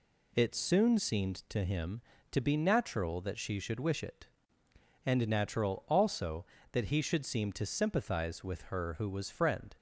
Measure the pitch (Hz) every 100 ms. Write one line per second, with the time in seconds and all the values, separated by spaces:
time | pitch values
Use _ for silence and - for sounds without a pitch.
0 | _ _ _ - 117 - - 185 233 160
1 | - 107 95 95 - 110 90 92 80 113
2 | - - _ 143 123 151 165 226 - 113
3 | 85 87 98 98 - 101 - 117 156 -
4 | - - - _ _ _ _ _ _ _
5 | - 127 113 107 104 - 101 95 - 165
6 | 214 - 85 80 - - - 127 98 151
7 | 139 165 139 117 104 - 104 - 214 156
8 | - 85 82 80 92 90 - 95 85 80
9 | 104 98 98 - 165 98 - -